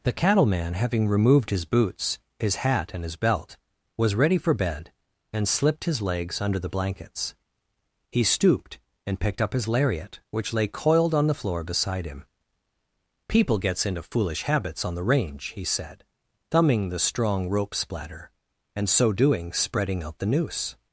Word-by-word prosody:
The 125 - +1
cattleman, 105 - +3
having 110 +2 0
removed 110 +4 +5
his 95 -4 -1
boots, 115 +1 +1 0.2
his 105 -3 0
hat, 130 -10 0
and 90 -2 -7
his 85 0 -6
belt, 110 -4 -1 0.4
was 110 -3 +2
ready 155 - +4
for 160 -3 +2
bed, 85 -6 -4 0.4
and 105 -1 -2
slipped 150 +9 +2
his 160 -9 -1
legs 90 -2 -3
under 100 -1 0
the 90 -1 -6
blankets. 95 0 -4 0.8
He 120 - +2
stooped 100 - +3 0.3
and 100 -1 -4
picked 105 0 -2
up 105 -2 -1
his 125 -4 -1
lariat, 120 - -1
which 110 0 -4
lay 110 -2 +1
coiled 165 +8 +2
on 150 0 +3
the 150 -2 0
floor 85 - -4
beside 90 +1 -1
him. 75 -3 -11 1.0
"People 215 - +3
gets 95 -1 0
into 90 -4 -3
foolish 90 -2 -2
habits - - -1
on 90 - -4
the 90 - -5
range," 95 - 0
he - - -7
said, - - -3 0.4
thumbing 130 - +3
the 90 - -5
strong 100 0 +1
rope 100 +1 -2
splatter, - - -6 0.5
and 100 -1 -1
so 110 +7 +6
doing, 100 -7 +2
spreading 95 -2 -1
out 75 +1 -11
the 95 - -3
noose. 140 - -1
105 Hz, 170 wpm, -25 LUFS, 90-125 Hz, 1.0 s, so